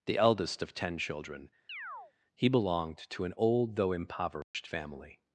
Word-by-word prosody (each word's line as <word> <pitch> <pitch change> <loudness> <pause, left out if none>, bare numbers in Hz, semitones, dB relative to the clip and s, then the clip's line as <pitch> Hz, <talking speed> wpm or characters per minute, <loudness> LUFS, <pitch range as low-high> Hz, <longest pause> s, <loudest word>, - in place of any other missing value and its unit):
The - - 0
eldest 115 -3 +5
of - - -5
ten 85 -2 -3
children, 75 -2 -5 0.8
he 125 - +4
belonged 85 - +2
to - - -4
an 90 - -4
old 115 -1 +3
though 95 -4 +3
impoverished 85 -1 -5
family. 75 -4 -8
90 Hz, 145 wpm, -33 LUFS, 75-110 Hz, 0.8 s, eldest